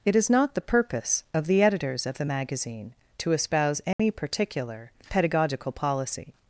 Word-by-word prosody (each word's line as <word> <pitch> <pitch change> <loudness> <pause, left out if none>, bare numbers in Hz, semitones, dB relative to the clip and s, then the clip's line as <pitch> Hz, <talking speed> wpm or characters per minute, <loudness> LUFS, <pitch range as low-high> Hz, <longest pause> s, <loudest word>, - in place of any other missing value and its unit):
It 205 0 +2
is 225 +2 +5
not 265 +3 +4
the - - -1
purpose 235 - +1
of 160 -1 0
the 190 +3 +4
editors 145 -13 +2
of 130 - -7
the 150 - -2
MAGAZINE 130 -6 -5 0.3
to 165 - -1
espouse 150 -2 +1
any 215 +3 +1
particular 130 - -5 0.2
pedagogical 160 -7 0
policy. 135 -3 -4
150 Hz, 155 wpm, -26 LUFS, 130-200 Hz, 0.3 s, is